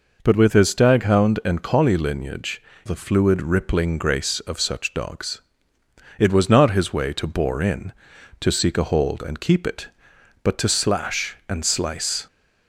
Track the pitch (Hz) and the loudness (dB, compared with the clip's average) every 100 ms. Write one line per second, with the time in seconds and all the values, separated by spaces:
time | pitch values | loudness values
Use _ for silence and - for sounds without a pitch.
0 | _ _ - 107 110 107 95 - 123 127 | _ _ 2 4 6 6 4 4 4 4
1 | 101 104 107 107 95 87 - 127 151 90 | 4 4 4 0 -2 -4 0 2 2 2
2 | 73 71 67 - - - _ - - 87 | -2 -6 -8 -10 -10 -12 _ -20 -10 -10
3 | - 98 98 92 78 92 - 90 85 80 | 0 2 4 2 2 -2 0 -2 0 -2
4 | 78 69 - - - 80 - - - - | -2 -2 -4 -8 -8 -8 -6 -6 -6 -6
5 | 57 - - - _ _ _ _ _ _ | -10 -12 -12 -14 _ _ _ _ _ _
6 | - - 104 95 92 117 143 95 85 78 | -20 0 4 4 6 6 6 2 -2 -4
7 | 69 73 82 82 69 65 98 65 92 _ | -4 -6 -6 -2 -2 -2 -2 -4 -8 _
8 | _ - - - - - 87 - 82 80 | _ -20 -20 -4 -2 0 -2 -2 0 0
9 | 69 71 - 76 - 180 - - - _ | 0 -4 -10 -8 0 0 0 -10 -20 _
10 | _ _ _ _ - - 110 - - 98 | _ _ _ _ -6 -2 -2 0 0 -2
11 | 76 - - - - 90 - - 82 82 | -4 -8 -8 -12 -10 -6 -4 -4 -4 -6
12 | - - - _ _ _ | -6 -8 -10 _ _ _